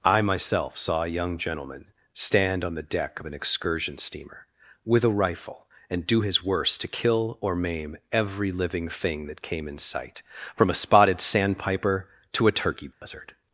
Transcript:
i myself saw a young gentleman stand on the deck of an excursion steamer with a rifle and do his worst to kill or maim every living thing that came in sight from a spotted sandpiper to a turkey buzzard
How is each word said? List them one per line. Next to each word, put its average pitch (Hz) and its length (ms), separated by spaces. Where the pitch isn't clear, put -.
i 104 200
myself 92 560
saw 82 240
a 85 140
young 87 200
gentleman 69 480
stand 95 500
on 85 80
the 78 80
deck 76 380
of 73 80
an 76 80
excursion 78 640
steamer - 480
with 117 180
a 113 80
rifle 95 540
and 87 160
do 113 160
his 98 200
worst 90 400
to - 60
kill 113 540
or 95 120
maim 82 440
every 101 440
living 87 340
thing 76 400
that 76 140
came 78 260
in 73 100
sight - 440
from 98 140
a - 100
spotted 101 400
sandpiper 98 880
to 110 160
a 101 40
turkey 76 360
buzzard - 460